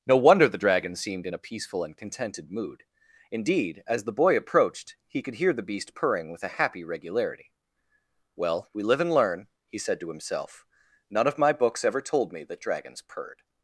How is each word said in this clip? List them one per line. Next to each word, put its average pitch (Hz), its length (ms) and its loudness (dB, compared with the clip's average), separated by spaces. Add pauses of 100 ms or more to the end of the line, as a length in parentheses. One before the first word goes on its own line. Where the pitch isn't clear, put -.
No 131 100 8
wonder 151 320 8
the 104 80 -4
dragon 90 380 2
seemed 92 320 -8
in 87 80 -6
a - 60 -8
peaceful 101 440 -8
and 78 120 -10
contented 98 540 -10
mood; 90 340 -8 (480)
indeed, 113 540 -2
as 120 200 -4
the 113 80 -6
Boy 147 240 4
approached - 580 0 (100)
he - 160 -6
could 123 120 -10
hear 170 180 0
the 117 100 -4
beast 98 320 -8
purring 87 380 -2
with 85 100 -12
a 95 140 -8
happy 95 300 -2
regularity. 85 680 -6 (840)
"Well, 85 400 -2
we 104 80 -6
live 123 200 2
and 170 120 0
learn!" 104 340 2 (200)
he 110 100 -12
said 95 220 -4
to 85 80 -8
himself. 78 560 -8 (460)
"None 110 180 0
of 143 100 -2
my 151 140 4
books 120 320 0
ever 120 160 0
told 120 320 -2
me 80 140 -12
that - 160 -12
dragons 80 400 -6
purred!" - 400 -14 (220)